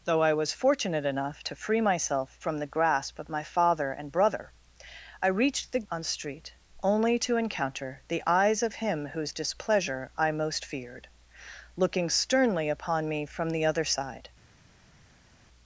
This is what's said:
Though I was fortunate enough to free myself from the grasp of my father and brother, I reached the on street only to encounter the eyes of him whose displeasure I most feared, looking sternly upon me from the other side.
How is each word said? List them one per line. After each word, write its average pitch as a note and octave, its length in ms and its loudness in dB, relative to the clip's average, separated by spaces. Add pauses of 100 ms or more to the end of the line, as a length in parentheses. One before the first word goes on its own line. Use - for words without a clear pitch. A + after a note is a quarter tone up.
Though D#3+ 200 4
I D#3 100 6
was D3+ 180 0
fortunate G3 540 2
enough C#3 380 -2
to - 140 -10
free A3 260 0
myself D#3 580 0
from D#3 200 -4
the C#3+ 120 -6
grasp D#3 480 0
of E3 80 -10
my D3+ 160 -6
father D#3+ 480 2
and D3 180 -8
brother, F3+ 440 0 (680)
I F#3 60 2
reached A3 460 0
the A3+ 180 0
on E3 100 -4
street - 540 -8 (260)
only A3 380 4
to A#3+ 180 0
encounter C3+ 720 -4
the E3 180 -2
eyes G#3 380 4
of A3 100 -2
him E3 320 -2
whose D3+ 260 -6
displeasure D3 840 -2
I D#3+ 140 2
most D#3 340 -2
feared, B2+ 420 -10 (680)
looking F3+ 340 2
sternly A3 580 2
upon D#3 400 0
me D3+ 180 -2
from E3 260 -4
the D#3+ 140 0
other D#3 180 2
side. C3+ 460 -6 (1400)